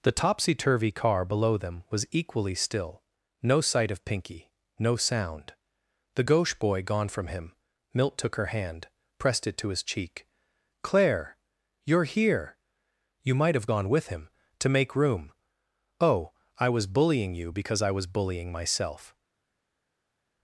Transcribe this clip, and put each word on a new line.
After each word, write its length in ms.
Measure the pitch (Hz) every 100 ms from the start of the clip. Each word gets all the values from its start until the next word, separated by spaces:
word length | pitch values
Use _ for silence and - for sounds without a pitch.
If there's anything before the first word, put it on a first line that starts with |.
The 80 | 131
topsy 440 | - 170 214 -
turvy 360 | 151 139 123 110
car 320 | - 117 98
below 320 | 92 104 110 107
them 260 | 92 85 -
was 160 | 110 120
equally 460 | 160 170 113 98
still; 480 | 90 - 107 82 - _ _ _ _
no 180 | 120 143
sight 300 | 151 - 110
of 120 | 98
Pinky, 480 | - 101 - 85 _ _ _ -
no 160 | 113
sound. 580 | 120 - 120 90 78 - - _ _ _ _ _
The 80 | -
gauche 320 | 127 156 175
boy 300 | - 107 95
gone 260 | 92 104 104
from 180 | - 92
him, 260 | 92 82 _ _ _ _
Milt 240 | 120 139 -
took 200 | - -
her 100 | 101
hand, 420 | 113 90 82 - _ _ _
pressed 280 | 135 120 110
it 120 | -
to 100 | 104
his 140 | 92
cheek. 440 | - - 90 - _ _ _ _ _ _
"Claire! 540 | - 196 180 95 78 - _ _ _ _
You're 220 | - 170 156
here! 500 | 214 220 127 73 _ _ _ _ _ _ _
You 100 | 131
might 220 | 127 160 147
have 120 | 107
gone 240 | 107 98
with 200 | 151 -
him, 200 | 82 78 _ _ _
to 100 | 135
make 260 | 135 135 135
room 360 | 147 98 76 _ _ _ _ _ _ _
Oh, 320 | 170 104 78 _ _ -
I 100 | 123
was 160 | 117 98
bullying 480 | 101 165 139 98
you 180 | 87 85
because 320 | 90 - 104
I 100 | 101
was 140 | 98 92
bullying 460 | 101 95 87 87
myself! 640 | 85 87 - 90 76 - _ _ _ _ _ _ _ _ _ _ _ _ _